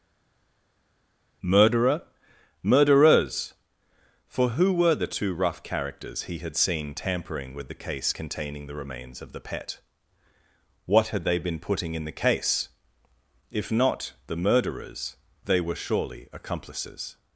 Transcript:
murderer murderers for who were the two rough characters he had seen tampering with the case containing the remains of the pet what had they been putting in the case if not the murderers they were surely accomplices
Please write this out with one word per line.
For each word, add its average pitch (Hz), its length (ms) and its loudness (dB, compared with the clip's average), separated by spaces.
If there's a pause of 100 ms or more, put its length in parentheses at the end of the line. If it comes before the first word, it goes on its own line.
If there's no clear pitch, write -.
(1400)
murderer 113 600 6 (580)
murderers 139 920 6 (720)
for 127 220 2
who 175 220 2
were 170 220 4
the 92 140 -2
two 98 260 -2
rough 85 300 -2
characters 69 600 -6
he 87 140 -6
had 80 180 -8
seen 76 380 -2
tampering 76 640 -6
with 71 140 -10
the - 140 -12
case 71 300 -6
containing 73 580 -8
the 71 80 -10
remains 65 460 -10
of 69 120 -12
the 71 80 -10
pet - 380 -10 (1080)
what 104 220 4
had 90 160 -4
they 87 120 2
been 82 220 -4
putting 87 340 -4
in 80 120 -4
the 78 80 -8
case - 580 -2 (800)
if 107 200 -4
not 120 420 0 (160)
the 82 80 -2
murderers 85 800 0 (280)
they 92 160 2
were 82 140 -2
surely 62 580 -4
accomplices - 840 -10 (180)